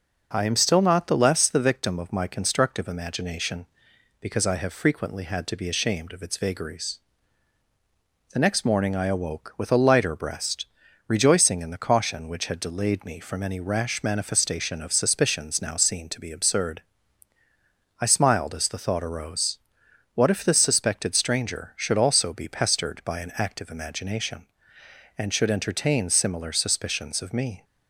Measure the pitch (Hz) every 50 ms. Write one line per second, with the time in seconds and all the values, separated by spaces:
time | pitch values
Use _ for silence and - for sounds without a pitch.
0 | _ _ _ _ _ _ - 104 104 107 117 - - - 165 185 196 185 170 175
1 | - - 156 131 120 131 156 - - - - 143 123 131 127 _ - 101 90 87
2 | 87 - - 95 90 95 - 101 95 - - - 131 - _ - - - 87 87
3 | 85 85 - - 90 87 85 85 - - 92 87 87 _ _ _ _ _ _ _
4 | _ _ _ _ - 104 - 110 101 98 92 85 95 90 - - - 151 147 -
5 | - - - 98 92 - 101 90 85 - - 85 92 87 85 - - 117 101 82
6 | 80 82 - 85 - 82 - - 101 98 92 - 82 78 80 82 - - - _
7 | _ _ _ _ _ _ _ _ _ _ _ _ _ _ _ _ _ _ _ _
8 | _ _ _ _ _ _ - - 151 196 - - - 123 107 98 98 98 95 95
9 | 92 95 98 92 90 80 78 - _ - - - 104 - 131 123 127 131 131 127
10 | 113 85 80 - - - - - - - - - - _ _ _ _ _ _ _
11 | _ - 113 107 117 139 170 180 - - 101 87 85 80 82 - - - 120 117
12 | - - - 80 80 80 85 85 - - 92 87 - 87 85 92 101 104 101 98
13 | - 90 78 82 - - 95 95 98 95 95 92 87 95 104 110 120 120 - -
14 | - 110 104 104 98 - - - - - 85 82 - - 90 80 78 76 - -
15 | - - - - - - - 78 76 78 - - - - 82 82 - - 98 87
16 | 82 82 - - 85 82 78 90 - - - 101 90 82 78 - _ _ _ _
17 | _ _ _ _ - _ _ _ _ _ _ _ _ _ _ _ _ _ _ _
18 | - 107 - - 147 135 117 92 73 78 - 85 - - - 101 - - 95 85
19 | 85 82 82 80 80 82 85 - - - - _ _ _ _ _ _ _ _ _
20 | _ _ _ - 120 156 196 - - - 156 - - - - - - 113 98 _
21 | - 92 - - - - 123 127 123 98 87 - - - _ - - - 107 107
22 | 117 143 - - - 87 85 - 85 82 - - - - - - 85 76 - -
23 | _ - 85 85 87 87 - - 107 95 _ - 92 - 82 80 78 76 78 -
24 | 95 92 104 110 - - - 85 82 _ _ _ _ _ _ - - - - -
25 | - - _ - 107 101 - - 117 107 107 98 - - 95 - - 147 147 127
26 | 95 87 - - - 101 90 82 82 82 - - - 98 - - - - - -
27 | 78 71 - - - 92 113 117 135 127 98 90 _ _ _ _ _